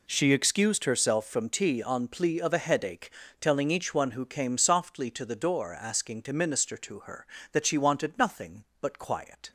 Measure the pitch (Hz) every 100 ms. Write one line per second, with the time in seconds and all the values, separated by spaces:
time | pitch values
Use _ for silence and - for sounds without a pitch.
0 | - - 143 139 - - 208 202 - 120
1 | 127 107 - 120 113 - 196 123 107 127
2 | 120 - 175 165 170 165 156 135 - 87
3 | - - - _ 156 143 143 175 - 151
4 | 135 120 127 151 127 123 - 175 - -
5 | 123 - 117 113 165 175 87 85 113 -
6 | - 113 135 143 170 135 - 101 - 104
7 | - - - - - 151 - 156 143 143
8 | 151 - 233 - 87 95 - _ 139 -
9 | - 87 - - -